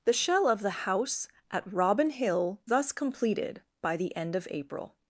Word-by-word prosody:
The 470 - +6
shell 375 -3 +4
of 225 -2 +3
the 200 -2 -2
house 235 +9 +1 0.2
at 190 - -4
Robin 200 +11 +4
Hill 190 - 0
thus 270 +4 +3
completed 255 -7 -2 0.2
by 165 0 0
the 180 0 -4
end 165 +2 -3
of 185 - -3
April. 145 -2 -8
205 Hz, 175 wpm, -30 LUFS, 180-270 Hz, 0.2 s, The